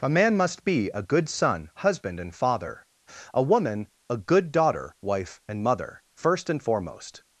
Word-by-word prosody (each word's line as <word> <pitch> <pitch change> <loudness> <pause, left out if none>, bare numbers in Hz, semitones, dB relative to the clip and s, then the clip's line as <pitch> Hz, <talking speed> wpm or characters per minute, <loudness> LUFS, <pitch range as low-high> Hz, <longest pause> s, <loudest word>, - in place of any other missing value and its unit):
A 135 - +1
man 200 +8 +6
must 180 -1 +1
be 170 - +1
a 105 - -4
good 155 - +2
son, 80 - 0
husband, 155 - -1
and 90 -1 -10
father, 120 +5 -2 0.5
a 130 - +4
woman 110 - +2 0.2
a 120 - -1
good 170 - +3
daughter, 160 -1 +2
wife, 95 -2 -4
and 105 0 -7
mother, 125 +3 -1
first 175 +3 0
and 155 -4 -1
foremost. 105 -8 -4
130 Hz, 170 wpm, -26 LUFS, 105-175 Hz, 0.5 s, man